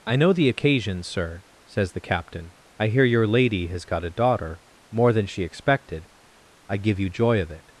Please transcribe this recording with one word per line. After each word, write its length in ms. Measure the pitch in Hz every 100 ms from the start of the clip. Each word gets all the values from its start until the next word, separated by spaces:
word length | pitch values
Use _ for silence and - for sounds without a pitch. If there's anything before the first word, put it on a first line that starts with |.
| -
'I 80 |
know 180 | 127 170
the 160 | 185 139
occasion, 540 | - 143 139 104 92
sir', 420 | 85 - 82 85 - _
says 280 | - - 95
the 100 | 90
captain; 540 | - 90 - 95 85 _ _ -
'I 80 | 110
hear 180 | 120
your 220 | 131 117 107
lady 400 | 117 127 101 87
has 180 | 87
got 180 | - 85
a 60 | 85
daughter 540 | 82 123 110 80 90 _ _ _
more 240 | 110 120
than 140 | 110 98
she 160 | -
expected; 640 | 85 - - 139 - 80 80 _ _ _ _ _ -
I 100 | 101
give 220 | 104 95
you 100 | 95
joy 300 | 90 117 110
of 120 | 82
it.' 180 | 82 - _